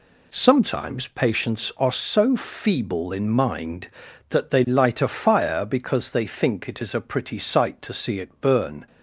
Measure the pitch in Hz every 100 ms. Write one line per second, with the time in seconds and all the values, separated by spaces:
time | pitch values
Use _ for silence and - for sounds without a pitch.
0 | _ _ _ - - 285 - 143 - 135
1 | - - 123 107 117 110 - - 131 -
2 | - 214 226 254 - - 220 160 95 87
3 | 87 95 107 117 127 80 82 90 - -
4 | - - _ 151 - 135 123 127 127 120
5 | 143 - - 208 82 80 104 127 - 127
6 | - 123 107 - 143 101 - 110 110 117
7 | - 131 - 107 - 147 113 - - -
8 | - 98 90 _ 139 127 80 73 - _